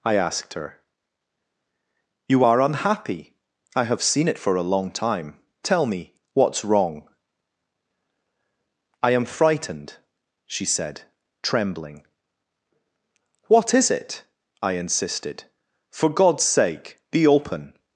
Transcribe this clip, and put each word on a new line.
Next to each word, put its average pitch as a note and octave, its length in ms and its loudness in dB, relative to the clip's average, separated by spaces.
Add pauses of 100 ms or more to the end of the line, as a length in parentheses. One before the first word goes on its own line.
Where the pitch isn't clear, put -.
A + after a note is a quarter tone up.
I A2 120 0
asked - 400 -2
her. - 260 -12 (1500)
"You B2+ 160 4
are A#2+ 180 6
unhappy; C3+ 720 -2 (420)
I B2+ 100 2
have A2+ 180 -2
seen D#3+ 260 0
it A3+ 100 -2
for F#2 200 0
a F2+ 120 -2
long F#2+ 220 -2
time. F#2 480 -6 (240)
Tell E3+ 240 0
me F#2 260 -8 (200)
what's - 320 2
wrong?" F#2 440 -2 (1900)
"I B2 120 2
am B2 240 -2
frightened," A#2 600 -2 (460)
she - 200 -8
said, D2+ 380 -6 (400)
trembling. E2 640 -4 (1400)
"What A3+ 280 4
is B3+ 160 4
it?" - 320 -6 (400)
I F#2+ 100 0
insisted. F2 720 -6 (480)
"For - 180 0
God's E3 360 2
sake, - 520 -2 (140)
be D#3+ 160 2
open!" A2+ 480 2 (200)